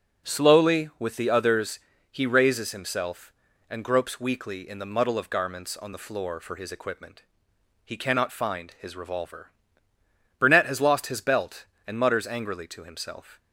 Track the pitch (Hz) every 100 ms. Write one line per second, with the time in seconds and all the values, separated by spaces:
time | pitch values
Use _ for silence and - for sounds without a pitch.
0 | _ _ - - 147 156 160 165 156 _
1 | 113 - 117 117 117 113 107 - _ _
2 | _ - 131 127 131 117 104 107 - 101
3 | 87 87 - _ _ _ _ 113 110 127
4 | 127 - 123 123 - 95 87 101 98 107
5 | 123 110 92 104 92 90 90 - 101 95
6 | - 104 92 82 - 90 90 90 101 90
7 | 85 - _ _ _ _ _ _ _ 113
8 | 131 127 123 - 113 90 85 - 92 90
9 | 87 90 82 80 - _ _ _ _ _
10 | _ _ _ _ 131 165 131 127 143 143
11 | - 117 - 131 90 - - _ - 113
12 | 123 117 104 120 104 87 85 - 82 82
13 | - 82 - - _